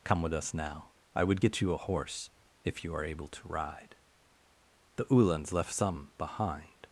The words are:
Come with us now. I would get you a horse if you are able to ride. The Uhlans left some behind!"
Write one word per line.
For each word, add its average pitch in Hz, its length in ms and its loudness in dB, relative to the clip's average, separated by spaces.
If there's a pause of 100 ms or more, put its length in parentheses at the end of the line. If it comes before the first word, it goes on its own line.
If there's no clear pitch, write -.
Come 90 180 2
with 82 120 0
us 78 200 -4
now. 78 400 -6 (220)
I 90 80 2
would 95 180 4
get 110 220 2
you 92 120 2
a 78 40 0
horse - 520 -4 (340)
if - 200 -4
you 82 120 -6
are 76 100 -2
able 76 240 -6
to - 200 -16
ride. 78 480 -6 (1000)
The 120 100 -4
Uhlans 90 460 6
left 87 220 0
some 80 440 -2
behind!" 78 600 -6 (140)